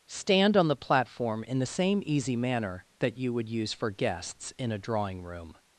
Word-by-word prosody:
Stand 200 +1 +5
on 180 -4 +7
the 145 - +3
platform 115 -2 0
in 130 +4 -3
the 130 - +1
same 190 +9 +1
easy 140 -4 0
manner 115 -7 -2
that 130 -2 0
you 130 -1 -2
would 115 -2 -3
use 110 -2 -2
for 115 -4 -3
guests 95 - -4
in 125 -4 -3
a 105 - -3
drawing 100 -3 -4
room. 85 -3 -13
120 Hz, 195 wpm, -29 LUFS, 105-130 Hz, -, on